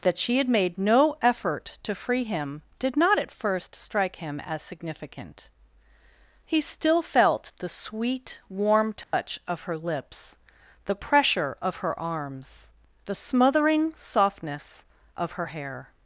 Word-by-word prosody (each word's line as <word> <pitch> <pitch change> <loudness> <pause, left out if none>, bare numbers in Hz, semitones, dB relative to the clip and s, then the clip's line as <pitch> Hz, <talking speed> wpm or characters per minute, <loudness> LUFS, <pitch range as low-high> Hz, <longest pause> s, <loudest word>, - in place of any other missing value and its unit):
That 180 -1 +2
she 240 +7 +3
had 275 -2 +2
made 190 -6 +2
no 245 +10 +5
effort 230 -10 0
to 210 - -3
free 245 +6 -1
him 150 - -5 0.2
did 265 +1 -2
not 365 +7 +6
at - - -4
first 195 -6 -4
strike 195 -3 -2
him 145 -3 -7
as 155 +1 -6
significant. 165 -3 -12 0.9
He 320 - +1
still 320 +2 +4
felt - - +3
the 180 - -6
sweet, 240 +8 -4
warm 215 +3 +2
touch - - -4
of 175 -2 -5
her 170 -2 -4
lips, 155 -5 -6 0.5
the 200 - -1
pressure 285 +7 +3
of 185 -2 -2
her 165 -3 -3
arms, 140 - -7 0.3
the 200 - -4
smothering 305 +7 +4
softness 195 - -1 0.3
of 170 0 -4
her 175 -2 -5
hair. 140 -3 -10
195 Hz, 140 wpm, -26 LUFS, 165-250 Hz, 0.9 s, not